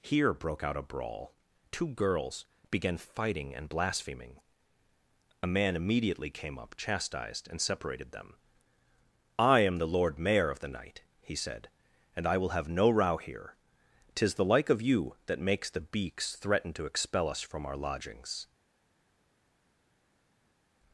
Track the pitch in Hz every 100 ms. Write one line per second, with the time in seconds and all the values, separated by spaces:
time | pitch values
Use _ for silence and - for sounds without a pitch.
0 | - 147 139 76 80 76 76 71 67 67
1 | 60 53 - _ _ _ _ - 170 117
2 | 98 85 65 - - _ _ 101 92 85
3 | - - 110 85 69 64 76 80 92 -
4 | - 65 62 67 _ _ _ _ _ _
5 | _ _ _ _ 90 95 101 85 90 120
6 | 110 73 78 - 78 69 - - - 95
7 | - 69 57 - - 82 - 95 73 65
8 | 65 52 50 - _ _ _ _ _ _
9 | _ _ _ - 120 131 98 87 82 90
10 | 87 73 87 104 78 69 69 65 - -
11 | _ _ - - - 57 - _ _ _
12 | _ - 85 95 92 90 76 85 113 110
13 | 92 82 - 60 - - _ _ _ _
14 | _ - 104 - 92 127 151 113 120 120
15 | 67 - - 78 92 101 - - 78 107
16 | 92 - - - 101 101 87 80 76 -
17 | - 95 80 - - 78 71 71 71 69
18 | - 53 - - - _ _ _ _ _
19 | _ _ _ _ _ _ _ _ _ _
20 | _ _ _ _ _ _ _ _ _